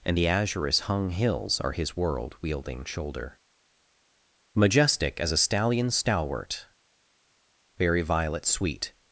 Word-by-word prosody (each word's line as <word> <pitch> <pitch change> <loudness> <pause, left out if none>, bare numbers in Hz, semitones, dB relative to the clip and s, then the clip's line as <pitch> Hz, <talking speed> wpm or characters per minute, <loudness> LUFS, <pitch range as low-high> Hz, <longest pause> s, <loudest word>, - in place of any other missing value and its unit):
And 85 -1 -1
the 85 0 +3
azurous 95 +1 +2
hung 100 -2 -2
hills 105 +6 0
are - - -3
his 80 0 -5
world 85 -3 -3
wielding 70 -5 -7
shoulder 75 -2 -8 1.2
Majestic 145 +9 +4
as 85 -1 0
a 80 - -2
stallion 120 +8 +3
stalwart, 95 -10 -1 1.1
very 85 -1 +2
violet 80 -2 -2
sweet! - - 0
85 Hz, 120 wpm, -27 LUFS, 80-105 Hz, 1.2 s, Majestic